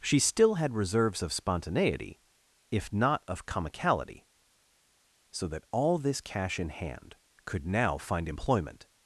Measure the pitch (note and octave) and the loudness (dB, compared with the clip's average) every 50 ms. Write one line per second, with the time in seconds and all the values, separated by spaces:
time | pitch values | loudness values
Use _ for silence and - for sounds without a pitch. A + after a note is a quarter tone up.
0 | - - - C#3 - - - - A3 A3 G#3+ E3 D#3 C#3 A#2+ G#2+ G2+ E2+ G2 A2+ | 2 4 4 4 4 2 6 6 6 6 6 2 0 0 0 0 0 2 4 4
1 | A2+ A2 F#2 - F#2+ D#2+ - - _ G2 F#2 E2+ - E2 E2+ C#3+ G3 C#3 D2 - | 4 4 2 -2 -4 -4 -4 -2 _ 0 0 0 -2 -2 0 2 2 2 0 -2
2 | - F#2+ - _ _ _ _ _ _ _ _ _ _ _ - G#2 - - - G#2 | -8 -12 -14 _ _ _ _ _ _ _ _ _ _ _ -2 -2 -2 0 0 2
3 | A#2+ C3+ D3+ - _ - F2+ - - - - F#2+ E2 D#2 - - - F3 C3 D#2+ | 2 2 2 0 _ -6 -8 -8 -6 -6 -4 -4 -4 -4 -6 -2 0 0 0 0
4 | B1+ - - - _ _ _ _ _ _ _ _ _ _ _ _ _ _ _ _ | -2 -8 -12 -20 _ _ _ _ _ _ _ _ _ _ _ _ _ _ _ _
5 | _ _ _ _ _ _ - - F#2+ E2 D#2 D#2 _ _ - A#2 C#3 D#3+ F3 E3+ | _ _ _ _ _ _ -8 -6 -6 -4 -6 -8 _ _ -2 0 2 2 2 2
6 | C3+ C#3+ C3+ - - - - G2+ F#2+ F#2 - - F2 E2 - - F2+ D#2 A#1+ - | 0 -2 -2 -2 -8 -6 -4 -4 -2 -2 -2 -4 -4 -6 -6 -8 -8 -8 -10 -12
7 | - - - _ _ _ _ _ _ - - F2+ C#2 E2+ F#2+ A2+ B2 F#2 C#2+ - | -14 -20 -20 _ _ _ _ _ _ -6 -6 -4 -2 0 0 2 2 2 0 -2
8 | - - G2 E2+ E2 D#2+ D2+ - - - C3 G#2 D#2 B1 - - - _ _ _ | -4 -2 -2 -2 -2 -4 -6 -4 0 2 2 2 2 -2 -10 -16 -20 _ _ _
9 | _ | _